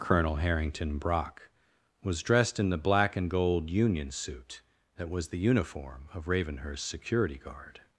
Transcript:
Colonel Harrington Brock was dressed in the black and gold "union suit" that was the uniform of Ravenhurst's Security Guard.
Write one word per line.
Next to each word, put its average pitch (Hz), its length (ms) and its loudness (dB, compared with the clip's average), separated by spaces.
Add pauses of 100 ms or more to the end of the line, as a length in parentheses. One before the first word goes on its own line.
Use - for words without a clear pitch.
Colonel 80 360 4
Harrington 78 600 0
Brock 82 540 -2 (500)
was 90 220 -2
dressed 120 360 4
in 98 120 2
the 90 60 0
black 98 380 4
and 92 140 0
gold 87 400 2
"union 87 400 2
suit" - 540 -10 (320)
that 85 160 -8
was 90 160 -2
the - 100 -6
uniform 78 800 0
of 82 120 -8
Ravenhurst's 76 640 -4
Security 98 480 -2
Guard. - 460 -16 (160)